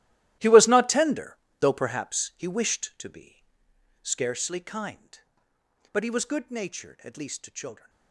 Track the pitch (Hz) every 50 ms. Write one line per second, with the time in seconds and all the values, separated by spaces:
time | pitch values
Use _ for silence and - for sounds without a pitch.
0 | _ _ _ _ _ _ _ _ - 220 226 220 202 220 247 254 240 247 - 269
1 | 320 311 233 - - - - _ _ _ _ _ - 139 123 - 135 117 120 120
2 | 98 - - - - - _ _ - 180 175 233 220 - - - - - _ _
3 | - 95 - 82 - - _ _ _ _ _ _ _ _ _ _ _ _ _ _
4 | _ - - - 127 123 123 - - - 175 175 175 - - 220 214 175 101 _
5 | _ _ - - _ _ _ _ _ _ _ _ _ _ _ _ _ _ - 208
6 | 202 233 220 240 - - 294 302 - _ 247 233 202 170 - - - 78 65 _
7 | - 120 113 147 151 127 - - - - _ - - 131 107 - _ _ _ _
8 | _ _